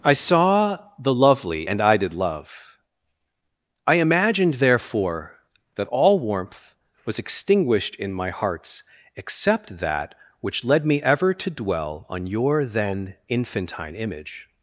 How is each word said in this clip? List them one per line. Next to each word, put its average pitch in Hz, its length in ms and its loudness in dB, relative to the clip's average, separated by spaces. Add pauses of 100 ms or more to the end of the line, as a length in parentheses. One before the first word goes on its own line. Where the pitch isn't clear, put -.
I 147 100 6
saw 190 640 4 (180)
the 135 160 0
lovely 120 560 2
and 104 140 -2
I 107 160 6
did 92 160 -2
love, 82 640 -8 (1080)
I 151 100 4
imagined 175 600 2
therefore 107 840 0 (360)
that 101 140 -6
all 175 300 4
warmth 101 560 -6 (300)
was - 140 -4
extinguished 139 800 0
in 98 160 -6
my 92 160 -4
hearts - 540 -6 (340)
except - 600 -2
that 76 360 -4 (260)
which - 220 -6
led 147 220 2
me 147 180 0
ever 143 300 2
to 185 180 -6
dwell 80 580 -4
on 92 180 -6
your 135 380 0
then 98 500 -4 (120)
infantine 95 680 -4
image. 92 540 -10 (140)